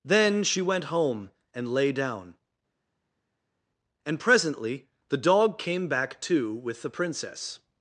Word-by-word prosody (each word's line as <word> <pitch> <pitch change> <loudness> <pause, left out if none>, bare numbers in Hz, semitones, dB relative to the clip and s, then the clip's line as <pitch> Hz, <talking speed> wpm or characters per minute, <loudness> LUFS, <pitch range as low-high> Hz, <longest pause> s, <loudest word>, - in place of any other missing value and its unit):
Then 205 +1 +4
she 190 0 +2
went 185 -1 0
home 135 -12 -1 0.2
and 120 -1 -6
lay 135 +2 +2
down, 120 -10 -5 1.7
and 150 +1 -4
presently 140 - +2 0.2
the - - 0
dog 190 +8 +4
came 180 0 -3
back, 135 -3 -2
too, 110 -11 0
with 115 0 -8
the - - -6
princess. 175 -4 -6
150 Hz, 130 wpm, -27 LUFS, 125-185 Hz, 1.7 s, Then